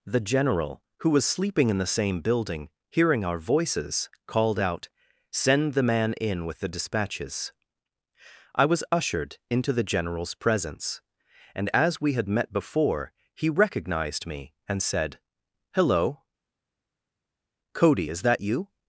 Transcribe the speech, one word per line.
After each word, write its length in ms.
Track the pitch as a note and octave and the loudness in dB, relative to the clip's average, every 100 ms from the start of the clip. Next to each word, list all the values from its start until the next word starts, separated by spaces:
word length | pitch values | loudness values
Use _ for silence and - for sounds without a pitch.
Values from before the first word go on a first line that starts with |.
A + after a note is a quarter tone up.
The 140 | - A#2+ | -2 -2
General, 640 | G2+ C3 C#3 F2+ D2 - _ _ | 2 2 2 2 -2 -6 _ _
who 100 | E3 | 2
was 140 | D3 | 4
sleeping 440 | - - G3+ - A#2+ | 2 -2 0 2 2
in 80 | F#2+ | 2
the 80 | |
same 360 | F#2 - G2+ F#2 | 0 0 0 0
building, 480 | D#2+ A#2+ G#2+ D#2+ D2 _ _ | 0 0 -2 -6 -8 _ _
hearing 340 | - E3 C3 | 0 2 2
our 140 | F#2 E2+ | 0 -2
voices, 720 | D#2+ D3+ E3+ F2 D2+ - - _ | 0 0 0 -4 -4 -6 -8 _
called 340 | - A2 A2+ G#2 | -4 0 2 2
out, 300 | F#2+ F2 - _ _ _ _ | -2 -4 -10 _ _ _ _
"Send 460 | - C3 C#3+ D3+ | -2 2 2 2
the 80 | C3+ | 2
man 300 | B2 A2+ A2 | 2 2 0
in 340 | - A2 F2+ E2 | -2 -4 -2 -4
with 120 | - | -4
the 100 | F#2 | -6
dispatches." 800 | E2+ - A2 G2+ - C#2 - - _ _ _ _ _ _ _ - - _ | -6 -4 -4 -4 -6 -8 -8 -10 _ _ _ _ _ _ _ -20 -20 _
I 100 | - | 0
was 180 | D3 E3+ - | 2 2 0
ushered 460 | E3+ - E2 D2 - _ | -2 0 -4 -4 -10 _
into 200 | A#2+ B2 | -2 0
the 120 | A#2 | -2
General's 500 | G#2 F#2+ E2+ E2+ E2+ | 0 0 0 -4 -6
presence, 680 | - A#2 G#2+ E2 C#2+ - - _ _ _ _ - | -2 0 0 -2 -8 -10 -12 _ _ _ _ -14
and 160 | - G2+ | -6 0
as 300 | B2 E3 E3 | 2 2 2
we 120 | D3+ | 0
had 140 | B2+ G2 | 0 0
met 240 | G#2+ - | 0 0
before 640 | G2 - D#3 C#3+ D#2 C2+ _ _ | -4 -2 0 2 0 -4 _ _
he 140 | - D#3 | -4 -2
recognized 760 | D3+ G#3 - F2+ E2 D2+ - | 2 2 0 -4 -4 -2 -6
me 280 | - D2 C#2 _ - | -8 -8 -10 _ -6
and 140 | G2 | -4
said: 380 | - F#2 D#2 - _ _ _ _ _ | -2 -2 -2 -6 _ _ _ _ _
"Hello, 480 | - E3 F2 F#2 C#3+ _ _ _ _ _ _ _ _ _ _ _ _ _ _ _ | 0 4 4 2 -2 _ _ _ _ _ _ _ _ _ _ _ _ _ _ _
Cody, 360 | - E3+ A2+ D2+ | 2 4 4 0
is 100 | E2+ | -2
that 220 | A#2+ A#2 | 0 0
you?" 260 | G2+ B2+ G3+ _ | 0 -4 -6 _